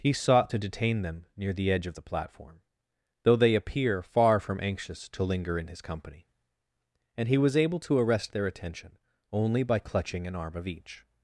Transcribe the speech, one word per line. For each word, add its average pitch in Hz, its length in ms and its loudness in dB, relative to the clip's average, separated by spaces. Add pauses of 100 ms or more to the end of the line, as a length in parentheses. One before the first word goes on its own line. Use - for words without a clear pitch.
He 143 120 2
sought 123 360 4
to 120 80 -2
detain 107 440 -2
them 85 240 -8 (100)
near 98 160 -4
the 95 180 0
edge 92 160 2
of 85 80 -8
the 85 80 -14
platform, 78 600 -10 (640)
though 117 120 8
they 113 180 6
appear 107 480 -2
far 113 380 4
from 98 220 -4
anxious 95 480 -8
to - 160 -4
linger 87 340 -2
in 80 80 -8
his 80 140 -16
company; 80 440 -12 (920)
and 113 100 -4
he 131 100 4
was 139 200 4
able 160 220 0
to 143 180 0
arrest 113 340 2
their 101 140 -2
attention - 520 -8 (320)
only 110 320 0
by 123 160 0
clutching 90 480 -4
an 92 100 -8
arm 82 200 -8
of 92 100 -8
each. - 400 -12 (180)